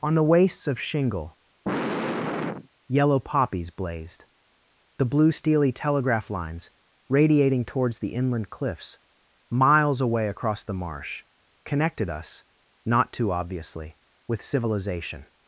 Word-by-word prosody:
On 150 +1 +2
the 160 - +5
wastes 170 +2 +5
of 140 -2 -1
shingle, 105 - -2 1.5
yellow 140 +1 +4
poppies 90 -6 -1
blazed. 85 -2 -9 0.7
The 135 - +2
blue 150 +6 +5
steely 155 -4 +3
telegraph 130 -6 0
lines 85 -3 -7 0.4
radiating 140 -3 +5
towards 125 -3 -1
the - - -4
inland 120 -4 -2
cliffs, - - -6 0.5
miles 145 +2 +5
away 115 -4 +1
across 105 +1 -3
the 100 - -6
marsh, 85 -6 -8 0.4
connected 145 - -1
us, 75 0 -8 0.4
not 120 +2 +3
too 110 -6 -1
obviously, 85 -3 -6 0.3
with 115 -3 -3
civilization. 100 -9 -2
120 Hz, 115 wpm, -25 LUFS, 95-145 Hz, 1.5 s, the